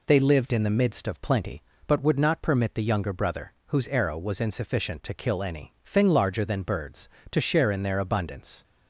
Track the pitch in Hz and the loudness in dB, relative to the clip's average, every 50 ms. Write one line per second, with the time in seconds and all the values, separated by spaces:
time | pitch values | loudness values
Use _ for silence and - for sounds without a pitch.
0 | _ - 147 139 135 135 147 139 123 - 120 113 107 104 104 117 127 117 - - | _ 6 4 6 6 6 4 4 4 2 0 0 2 2 2 2 2 0 -2 -4
1 | - 92 90 - - - 139 110 90 - 65 73 _ _ _ _ - - 147 147 | -6 -6 -6 -6 -2 0 0 0 0 -4 -10 -12 _ _ _ _ -2 0 0 2
2 | 135 151 147 135 147 151 165 - - - 143 123 117 107 _ - 107 113 110 101 | 2 0 2 2 2 0 0 0 0 2 2 2 2 2 _ -2 0 0 0 0
3 | 95 101 95 - 104 90 90 82 - - _ _ _ _ - 143 123 - 139 127 | 0 -2 -2 -2 -2 -2 -2 -4 -10 -12 _ _ _ _ -2 -2 -2 0 0 0
4 | 101 82 76 82 87 104 98 - 120 110 - - 113 - - 117 - - 85 73 | 0 0 -2 -4 -4 -4 -4 -2 -2 -4 -4 -6 -6 -2 -2 -2 -2 -4 -8 -8
5 | - - - - - 127 104 90 98 92 82 78 69 - _ _ _ - - 202 | -8 -10 -10 -4 -2 -2 -2 -2 -2 -6 -6 -8 -12 -16 _ _ _ 0 2 2
6 | 202 196 165 131 101 98 95 110 104 90 107 98 92 - 104 82 73 69 - - | 4 4 4 4 2 2 0 -2 -2 -2 -2 -4 -2 -2 -4 -4 -4 -8 -10 -12
7 | - - _ - _ - - 156 - - - 165 135 110 101 95 98 98 95 98 | -14 -14 _ -20 _ -4 -4 -2 -2 0 2 2 2 2 0 0 -2 -2 -2 -2
8 | 98 92 120 101 87 80 69 - - - - - _ _ _ _ _ | 0 0 -2 -2 -2 -4 -8 -12 -14 -14 -14 -14 _ _ _ _ _